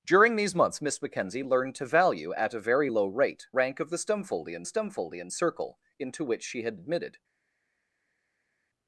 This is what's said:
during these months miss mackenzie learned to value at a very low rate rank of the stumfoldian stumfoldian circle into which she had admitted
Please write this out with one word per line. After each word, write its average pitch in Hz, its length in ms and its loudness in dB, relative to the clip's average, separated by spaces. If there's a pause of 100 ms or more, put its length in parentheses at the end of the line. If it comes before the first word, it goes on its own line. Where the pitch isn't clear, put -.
during 214 300 6
these 202 200 -2
months 139 260 2
miss 147 200 -4
mackenzie 120 420 -4
learned 131 320 0
to 143 100 -8
value 123 480 2
at 110 200 -2
a 117 60 -6
very 127 300 2
low 107 200 2
rate 101 440 0
rank 131 280 0
of 156 100 -4
the 170 80 -4
stumfoldian 175 720 -4
stumfoldian 90 680 -6
circle - 480 -2 (200)
into 131 260 -6
which 117 180 -2
she 120 200 -8
had 113 140 -6
admitted 120 440 -6 (1700)